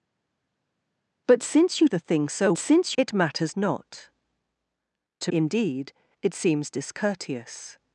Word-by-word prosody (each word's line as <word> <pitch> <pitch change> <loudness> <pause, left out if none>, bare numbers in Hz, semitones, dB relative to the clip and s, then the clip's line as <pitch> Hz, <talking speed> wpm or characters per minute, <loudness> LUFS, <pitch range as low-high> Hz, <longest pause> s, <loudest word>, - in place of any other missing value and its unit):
But 245 -1 +6
since 345 +4 +3
you 315 - +7
the 180 - -2
thing 155 -4 -1
so 195 +4 +2
since, 330 - +3
it 260 -4 +1
matters 165 -3 -1
not. 200 0 -4 1.1
To 175 - -3
indeed, 160 - -1 0.3
it 200 -3 -1
seems 150 -2 -1
discourteous. 145 - -6
180 Hz, 115 wpm, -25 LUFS, 150-230 Hz, 1.1 s, you